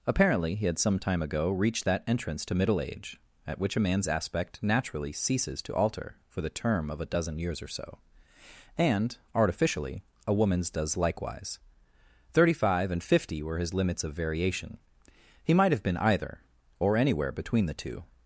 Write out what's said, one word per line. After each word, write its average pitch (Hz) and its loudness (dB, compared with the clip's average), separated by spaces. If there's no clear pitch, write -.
Apparently 113 4
he 104 -2
had 87 2
some 101 2
time 90 0
ago 78 0
reached 101 0
that 95 2
entrance 104 -2
to - -2
middle 92 4
age - -10
at - -6
which 98 -2
a 113 2
man's 92 2
aspect 80 -4
naturally 104 -2
ceases 76 -4
to - -10
alter - -2
for - -8
the 78 -4
term 85 -2
of 78 -6
a 78 -4
dozen 80 -4
years 85 -4
or - -12
so; - -12
and, 117 0
artificially, 90 0
a 107 2
woman's 92 2
does 78 -4
likewise. - -4
Thirty 170 6
five 95 2
and 87 -2
fifty 120 0
were 80 -4
his 85 -2
limits 92 0
of 78 -6
variation, 82 -2
he 160 2
might 190 4
have 113 -2
been 90 0
either, - 0
or 101 4
anywhere 90 2
between 107 0
the 76 -2
two. - -8